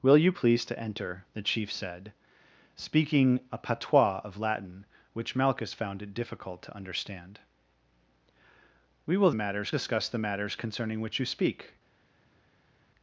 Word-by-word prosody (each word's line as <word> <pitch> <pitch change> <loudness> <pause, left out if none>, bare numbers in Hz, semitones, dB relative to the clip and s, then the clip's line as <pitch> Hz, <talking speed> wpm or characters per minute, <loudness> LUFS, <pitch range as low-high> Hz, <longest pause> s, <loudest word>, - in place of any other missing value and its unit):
"Will 135 +2 +9
you 175 +5 +6
please 120 -10 +3
to - - -6
enter," 100 -4 -6
the 105 - -6
chief 105 0 0
said, 95 +1 -7 0.6
speaking 145 -5 +4
a - - -6
patois 95 0 +3
of 105 -1 -11
Latin 100 -3 -3 0.3
which 115 +2 -5
Malchus 135 -1 +1
found 100 -3 -5
it 100 -1 -11
difficult 95 -6 -7
to - - -14
understand. 95 0 -7 1.7
"We 175 +4 +3
will 195 -3 +7
matters 105 -1 -2
discuss 110 -4 0
the 120 - -4
matters 105 -1 -2
concerning 110 -1 -4
which 110 +4 -3
you - - +1
speak." - - -2
110 Hz, 140 wpm, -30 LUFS, 100-120 Hz, 1.7 s, Will